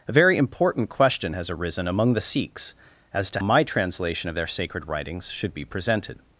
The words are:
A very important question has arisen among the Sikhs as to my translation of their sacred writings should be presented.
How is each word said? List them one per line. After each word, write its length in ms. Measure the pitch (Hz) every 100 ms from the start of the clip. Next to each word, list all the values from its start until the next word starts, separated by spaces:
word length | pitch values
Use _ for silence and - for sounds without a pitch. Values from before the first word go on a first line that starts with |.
| -
A 40 |
very 260 | 123 180 185
important 520 | 135 - 180 - 107
question 440 | - - - 92
has 160 | 87 85
arisen 380 | 80 85 87 87
among 260 | 95 117
the 80 | 113
Sikhs 520 | - 147 87 - - - - _ _
as 160 | 98 98
to 80 | 101
my 220 | 101 131
translation 680 | 151 120 92 - 87 85 90
of 60 |
their 120 | 82 82
sacred 400 | - 87 92 76
writings 440 | 76 73 87 -
should 240 | - 101
be 100 | 78
presented. 560 | 71 98 107 107 - - _